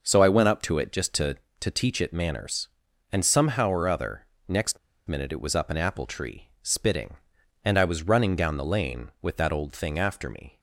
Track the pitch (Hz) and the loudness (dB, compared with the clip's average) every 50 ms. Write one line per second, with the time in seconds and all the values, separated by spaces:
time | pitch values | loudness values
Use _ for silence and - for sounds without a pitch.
0 | _ - - 101 98 95 95 113 110 104 107 - - - 85 76 65 - - 95 | _ 6 6 8 8 8 8 6 6 4 2 0 -2 -2 -2 -2 -2 -4 -4 -6
1 | 92 - - - 76 71 69 - _ _ _ _ - 110 - - - 127 - - | -6 -2 -2 0 0 0 -2 -6 _ _ _ _ -6 -6 -4 0 -2 -2 0 -2
2 | - - - 85 85 85 71 57 50 - - - - _ _ _ _ _ _ _ | -4 -2 -2 -2 -2 -2 -2 -6 -8 -8 -8 -8 -8 _ _ _ _ _ _ _
3 | _ _ - 98 85 - - 143 147 156 117 123 117 98 92 87 85 92 87 73 | _ _ -2 0 2 4 4 4 4 2 2 0 0 2 2 0 2 0 0 0
4 | 62 50 52 - _ _ _ _ _ - 92 101 110 - - - _ _ _ _ | -2 -6 -8 -10 _ _ _ _ _ -2 -2 0 0 0 -4 -6 _ _ _ _
5 | _ - 78 69 69 69 78 65 - 76 - 85 76 - 80 78 82 95 - - | _ -6 -4 -4 -4 -6 -6 -6 -4 -2 0 0 0 0 -2 -2 -2 -2 -2 -4
6 | 65 - - - 71 58 - - - _ _ _ _ - - - - 113 87 78 | -8 -8 -8 -8 -8 -10 -10 -14 -20 _ _ _ _ -4 -4 0 0 0 0 0
7 | 52 50 - - _ _ _ _ _ _ _ _ _ 107 101 98 95 85 87 78 | -6 -10 -16 -20 _ _ _ _ _ _ _ _ _ 2 4 4 4 2 0 -2
8 | 78 92 110 120 117 95 92 82 87 80 76 69 69 76 98 107 87 65 60 60 | 2 2 4 4 4 2 2 0 0 0 0 -2 -2 -2 -2 0 -2 -2 -6 -8
9 | 58 - _ _ - 90 - - 80 76 76 76 76 71 - - 85 78 73 82 | -12 -16 _ _ -6 -6 -2 0 -2 0 0 -2 -4 -6 -8 -6 -6 -4 -2 -2
10 | 95 101 - - - 65 50 50 - - _ _ | -2 -2 -4 -6 -10 -10 -10 -12 -18 -20 _ _